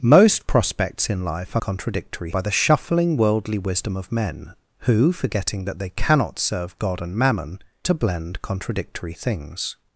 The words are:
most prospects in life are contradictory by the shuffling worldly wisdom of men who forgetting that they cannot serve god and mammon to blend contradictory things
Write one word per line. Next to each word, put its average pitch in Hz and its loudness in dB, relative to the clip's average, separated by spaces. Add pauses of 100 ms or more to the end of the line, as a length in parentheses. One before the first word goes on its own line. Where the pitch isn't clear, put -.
most 165 6
prospects - 0
in 92 -2
life 87 -6
are 113 2
contradictory 95 -6
by 95 -2
the 101 -2
shuffling 170 2
worldly 107 2
wisdom 95 -2
of 92 -8
men 90 -4 (260)
who 127 4
forgetting 101 -4
that 92 -6
they 95 -6
cannot 135 2
serve 87 -6
god 92 -2
and 87 -4
mammon 95 0 (260)
to 180 0
blend 90 -2
contradictory 95 -6
things 82 -6 (180)